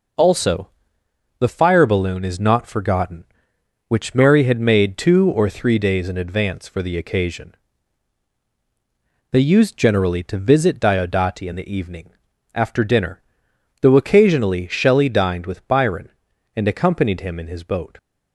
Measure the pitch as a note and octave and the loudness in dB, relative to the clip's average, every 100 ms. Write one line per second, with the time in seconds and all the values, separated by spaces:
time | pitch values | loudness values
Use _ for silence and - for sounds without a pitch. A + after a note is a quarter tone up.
0 | _ - E3+ F3 - E2+ F#2+ _ _ _ | _ 0 2 2 -2 -4 -8 _ _ _
1 | _ _ _ _ A#2+ - E3+ F#3 C3 G2+ | _ _ _ _ -4 0 2 4 4 2
2 | F#2+ F#2 F#2 F2+ G#2+ A#2 - A2+ G2 F#2 | -2 -6 -8 -2 0 0 -2 -6 -2 -2
3 | F2+ E2 - _ _ _ _ _ _ A2+ | -4 -10 -20 _ _ _ _ _ _ -4
4 | - B2+ C3+ D3 B2+ A#2+ A#2 G#2+ G2+ F#2+ | -2 2 4 4 2 0 2 2 2 0
5 | E3+ F3+ F#3+ A2 G#2 - B2 A2+ G2+ F#2+ | 2 2 2 0 -2 -2 -2 0 0 -2
6 | F2+ F#2 F2+ G2+ G2+ F2+ - F#2+ F2+ E2+ | -4 -8 -6 -4 -4 -6 -10 -8 -6 -8
7 | - G2 F2 - - _ _ _ _ _ | -6 -4 -4 -8 -18 _ _ _ _ _
8 | _ _ _ _ _ _ _ _ _ _ | _ _ _ _ _ _ _ _ _ _
9 | _ _ _ C3+ C#3 G3+ G#3+ - A#2 G#2 | _ _ _ 0 4 4 2 2 0 2
10 | F#2 F2 F2 G2 G2 D3+ F3 - G#2+ G2 | 0 -2 -6 -6 2 4 2 0 0 0
11 | F2+ F#2+ F#2 - F#2 F2 - G2 F2 E2+ | -2 -2 -2 -4 -12 -12 -8 -8 -8 -14
12 | - _ _ _ _ A#2 A2+ - A2 A#2+ | -20 _ _ _ _ -6 -4 -2 0 0
13 | F2+ - _ _ _ _ _ _ C3 C3+ | -2 -10 _ _ _ _ _ _ 4 4
14 | - G3+ G#3+ D#3 G#2 F2+ F2+ - C3+ C3 | 4 4 4 2 -2 -4 -8 -2 0 2
15 | C#3+ G#2+ F#2 F2 F2 F#2 _ C3 B2 F2+ | 0 0 -2 -4 -10 -12 _ 0 0 -4
16 | - _ _ _ _ - G#2 - F3+ E3 | -12 _ _ _ _ -4 -4 0 -2 0
17 | B2 F2+ F#2 E2+ E2 F2 E2+ F2+ - - | -4 -4 -8 -10 -12 -14 -8 -8 -8 -20
18 | _ _ _ | _ _ _